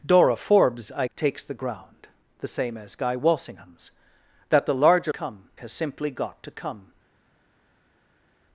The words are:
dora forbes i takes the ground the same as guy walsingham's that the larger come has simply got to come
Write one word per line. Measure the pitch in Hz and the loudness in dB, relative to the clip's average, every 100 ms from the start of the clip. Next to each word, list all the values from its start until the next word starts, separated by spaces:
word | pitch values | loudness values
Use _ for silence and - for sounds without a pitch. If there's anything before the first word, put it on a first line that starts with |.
dora | 143 180 143 | 4 6 6
forbes | 113 - 208 139 120 110 | 2 4 4 6 0 -8
i | 139 127 - | -4 -4 0
takes | 147 - - | -2 -2 -10
the | |
ground | 127 131 101 - _ - _ _ _ | -8 -8 -8 -16 _ -20 _ _ _
the | 131 | -6
same | - 123 113 | -4 -4 -6
as | 104 | -12
guy | - 127 127 | -4 -4 0
walsingham's | 147 156 - 98 95 - - _ _ _ _ _ _ | 0 0 -4 -12 -20 -14 -14 _ _ _ _ _ _
that | 147 143 | 2 2
the | |
larger | 131 151 180 156 | 2 4 4 0
come | - 151 104 _ - | -8 -10 -12 _ -16
has | 113 | -6
simply | - 156 131 147 | -4 -4 -4 -8
got | 127 113 - | -6 -8 -8
to | - | -18
come | - 165 107 95 _ _ _ _ _ _ _ _ _ _ _ _ _ _ _ _ | -12 -12 -12 -18 _ _ _ _ _ _ _ _ _ _ _ _ _ _ _ _